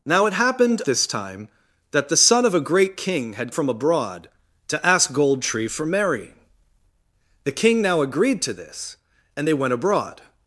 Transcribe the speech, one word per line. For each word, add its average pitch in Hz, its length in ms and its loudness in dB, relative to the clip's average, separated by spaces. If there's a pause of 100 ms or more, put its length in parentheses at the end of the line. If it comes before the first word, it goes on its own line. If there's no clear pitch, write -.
Now 180 200 4
it 208 80 0
happened 240 520 2
this - 220 0
time 101 420 -10 (440)
that 143 160 0
the 160 80 2
son 240 280 4
of 190 100 2
a 160 60 4
great 190 360 2
king 127 380 -4
had 120 180 -8
from 143 200 -2
abroad 117 600 -2 (400)
to 151 160 -4
ask 175 280 2
Gold 139 300 2
tree 113 240 -4
for 156 180 -6
marrying. 160 500 -4 (1080)
The 135 100 -4
king 226 300 2
now 180 180 2
agreed 156 420 0
to 120 100 -6
this, - 440 -14 (400)
and 147 120 -2
they 156 80 2
went 131 180 0
abroad. 123 480 -2 (260)